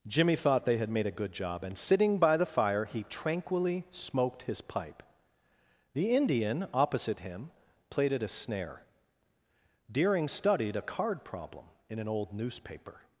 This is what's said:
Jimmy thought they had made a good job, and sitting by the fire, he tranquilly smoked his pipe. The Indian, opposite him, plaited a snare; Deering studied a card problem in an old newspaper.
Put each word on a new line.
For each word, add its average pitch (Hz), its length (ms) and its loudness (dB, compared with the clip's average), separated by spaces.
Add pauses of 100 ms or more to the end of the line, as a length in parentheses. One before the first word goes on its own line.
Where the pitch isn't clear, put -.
Jimmy 165 280 4
thought 135 300 4
they 120 120 4
had 110 120 0
made 110 160 2
a 101 60 0
good 98 200 -4
job, 87 320 -4
and 95 140 -8
sitting 202 400 4
by 160 180 6
the 170 100 2
fire, 107 400 2
he 107 180 -6
tranquilly 180 880 -2
smoked - 520 -2
his - 180 -6
pipe. - 420 -8 (880)
The 208 220 2
Indian, 147 580 2
opposite 127 460 0
him, 98 320 -10 (380)
plaited 135 340 0
a 104 40 -4
snare; 92 560 -6 (1080)
Deering 160 360 2
studied 113 480 0
a 104 60 0
card 196 420 -4
problem - 420 -10 (240)
in 110 100 -6
an 110 80 -4
old 107 260 -2
newspaper. 104 680 -10 (180)